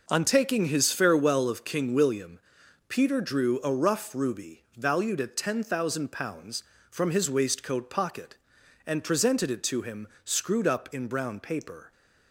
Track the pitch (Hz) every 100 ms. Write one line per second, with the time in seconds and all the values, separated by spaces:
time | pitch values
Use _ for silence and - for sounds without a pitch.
0 | - 156 160 269 262 240 165 151 - -
1 | 180 160 147 139 127 110 - 151 131 127
2 | 143 107 87 87 _ _ - _ _ -
3 | 269 269 175 135 123 123 143 131 180 214
4 | - 131 135 104 85 80 _ 117 139 156
5 | 220 175 117 - 202 226 214 170 165 160
6 | 139 - 127 82 90 117 _ _ _ -
7 | 175 180 165 135 131 - - 127 123 -
8 | 180 - 90 - _ _ - _ - 156
9 | - 160 233 262 151 110 - 127 107 107
10 | 107 - - - - 220 175 127 - 139
11 | 120 135 127 101 - 160 - 82 - _
12 | _ _ _